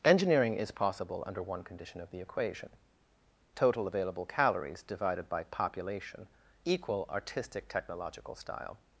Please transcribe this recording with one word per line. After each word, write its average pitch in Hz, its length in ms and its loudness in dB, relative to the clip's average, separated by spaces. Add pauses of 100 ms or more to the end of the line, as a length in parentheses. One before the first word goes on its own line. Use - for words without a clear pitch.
Engineering 156 520 8
is 104 160 -2
possible 95 560 -2
under 95 160 -6
one 90 200 -6
condition 87 380 -12
of 87 80 -12
the 90 100 -12
equation: 98 500 -4 (840)
Total 120 320 4
available 92 400 -2
Calories 92 560 2
divided 90 480 -2
by 82 140 -2
Population 95 840 -6 (380)
equal 170 420 0
Artistic - 640 -6
Technological 87 640 -6
Style. - 460 -10 (220)